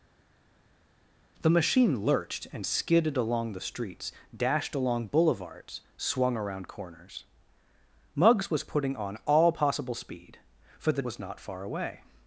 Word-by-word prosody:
The 160 - +5
machine 170 - +4
lurched - - 0
and - - -6
skidded 160 -3 +2
along 115 -2 0
the 95 - -8
streets, 105 -2 -6 0.2
dashed 135 +6 0
along 120 -4 -1
boulevards, 160 +5 0
swung 125 -1 +1
around 100 -3 -5
corners. 90 -2 -12 0.9
Muggs 195 +5 +5
was 155 -4 0
putting 135 -2 -2
on 100 0 -6
all 160 +3 +6
possible 145 -5 -1
speed, 120 - -12 0.4
for - - +1
the - - -2
was - - -6
not - - -9
far 95 -1 -9
away. 100 - -5
130 Hz, 130 wpm, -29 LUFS, 105-155 Hz, 0.9 s, all